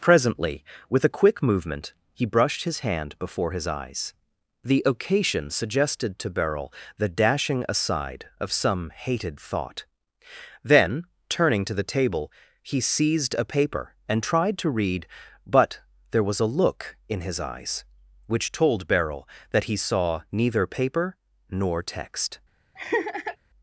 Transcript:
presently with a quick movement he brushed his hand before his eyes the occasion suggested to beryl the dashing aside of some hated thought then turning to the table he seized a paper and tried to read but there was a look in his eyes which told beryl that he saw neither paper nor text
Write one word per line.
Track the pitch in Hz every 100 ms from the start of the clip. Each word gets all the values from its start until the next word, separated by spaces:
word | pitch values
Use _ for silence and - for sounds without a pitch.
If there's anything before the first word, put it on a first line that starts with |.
presently | - 170 120 - 82 71 - - -
with | 127
a | 147
quick | - 202 -
movement | 131 98 82 73 - _ _
he | -
brushed | 120 113 135 -
his | 170 156
hand | 120 82 76 -
before | 90 - 85
his | 90 82
eyes | 73 65 69 - _ _ _ _ _
the | 120 135
occasion | 139 123 - 196 196 87 73
suggested | - 113 120 143 - 113 90
to | 104
beryl | 90 80 76 69 - - -
the | 104
dashing | 85 107 143 - 131 -
aside | 104 - 82 69 65 - _
of | 98
some | - 127 92 80
hated | - - 120 90 71
thought | - 90 64 - - _ _ _ - - - -
then | 113 143 87 135 - _ _
turning | - 165 104 95
to |
the | 98
table | 95 139 127 85 76 _ _ _
he | - 139
seized | - - 151 160 135 -
a | 117
paper | 143 143 69 62 _ -
and | 110
tried | - 165 185 196
to | 170
read | 113 98 90 - - - - -
but | 131 117 - _ _ _
there | 113
was | 101 101
a | 110
look | 143 190 - - - -
in | 101
his | 90 85
eyes | 69 62 - - - - - _ -
which | 113 -
told | - 160 110 82
beryl | 92 80 71 - - -
that | 110 104
he | 104
saw | - 101 87 80 -
neither | 104 120 107 92
paper | - 131 165 180 - _ _ _
nor | 92 95 85
text | - - - - - - _ _ _ - - 453 403 - - - _ _